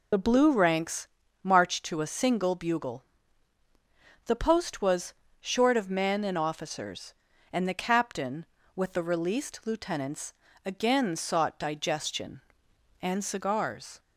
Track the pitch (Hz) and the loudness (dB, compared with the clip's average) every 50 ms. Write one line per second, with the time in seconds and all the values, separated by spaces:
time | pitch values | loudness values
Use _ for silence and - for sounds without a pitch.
0 | _ _ - 196 180 233 240 262 294 311 277 214 180 165 165 160 165 - - - | _ _ -2 0 4 4 6 8 8 6 6 6 4 4 4 2 -2 -4 -8 -10
1 | - _ _ _ _ _ _ _ - 185 190 180 180 - - - - - 175 156 | -10 _ _ _ _ _ _ _ 2 6 6 6 6 6 0 -8 -6 -4 -4 -2
2 | 156 151 - - - 254 247 208 185 180 180 175 170 170 165 156 147 131 113 127 | -2 -4 -2 0 2 2 2 2 2 0 0 0 -2 -2 -2 -2 -2 -6 -10 -10
3 | _ _ _ _ _ _ _ _ _ _ _ _ _ _ _ _ _ _ _ _ | _ _ _ _ _ _ _ _ _ _ _ _ _ _ _ _ _ _ _ _
4 | _ - - _ _ - 233 233 - 302 330 339 349 - - - 208 190 180 180 | _ -20 -20 _ _ -4 -2 0 4 4 4 4 2 -2 -8 -2 2 2 2 2
5 | - - - _ _ _ _ _ - - - 254 247 247 247 233 196 185 190 190 | 0 -10 -16 _ _ _ _ _ -8 -4 2 4 4 4 4 2 0 0 -2 0
6 | 190 196 202 208 208 196 185 165 156 160 156 - 165 151 - - 107 101 87 - | 0 0 0 0 -2 -2 -2 0 -2 -2 -4 -6 -10 -12 -10 -10 -10 -10 -10 -14
7 | - - _ _ _ _ _ _ _ _ - 170 185 185 180 - - - 233 233 | -16 -18 _ _ _ _ _ _ _ _ -4 -2 -2 -2 -4 -6 0 2 4 2
8 | 240 - - - 139 127 131 160 170 _ _ _ _ _ _ - 190 185 - 180 | 2 0 -4 -6 -6 -6 -6 -10 -12 _ _ _ _ _ _ -4 -4 -2 -2 -4
9 | 165 170 175 165 165 175 208 269 294 - - - - 220 220 214 - - 170 143 | -2 0 -2 0 0 -2 -2 -2 -4 -6 -14 -10 -6 -6 -6 -6 -6 -6 -4 -4
10 | 135 139 156 - - - _ _ _ _ _ - _ 196 190 _ - 226 262 277 | -4 -6 -6 -8 -12 -14 _ _ _ _ _ -12 _ -10 -6 _ 0 2 2 2
11 | 254 196 165 165 - - 190 165 156 - - _ 175 151 151 151 - 175 151 151 | 2 0 -2 -4 -4 0 2 2 2 0 -2 _ -6 -6 -4 -4 -2 -2 -2 -2
12 | - - - - 101 90 - 131 _ _ _ _ _ _ _ _ _ _ _ _ | -4 -6 -6 -6 -8 -8 -14 -18 _ _ _ _ _ _ _ _ _ _ _ _
13 | - 185 185 202 196 - - 196 - 190 208 220 180 131 107 78 - - - - | -4 -4 -4 -2 -4 -4 -6 -4 -2 -2 -2 0 -2 -4 -6 -10 -16 -18 -20 -20
14 | _ _ _ | _ _ _